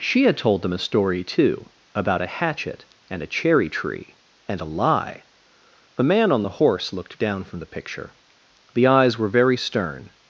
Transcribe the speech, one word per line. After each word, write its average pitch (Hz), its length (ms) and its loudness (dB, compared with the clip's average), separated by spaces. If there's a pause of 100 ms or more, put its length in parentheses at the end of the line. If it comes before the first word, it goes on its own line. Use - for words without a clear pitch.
She - 220 0
had 208 120 4
told 101 280 0
them 90 100 -2
a 87 60 -4
story, 95 440 0
too, 95 460 0 (240)
about 92 300 -2
a 90 100 -8
hatchet - 520 -6 (260)
and 131 100 -8
a 80 80 -8
cherry 143 400 2
tree - 460 -8 (320)
and 98 120 -4
a 82 60 -8
lie! 101 600 -2 (720)
The 127 100 2
man 202 240 4
on 110 140 2
the 98 180 -4
horse 117 320 2
looked - 260 -10
down 98 280 -2
from 87 140 -12
the - 140 -14
picture. - 380 -12 (600)
The 123 140 4
eyes 131 300 4
were 107 120 0
very 123 260 4
stern. 78 560 -6 (180)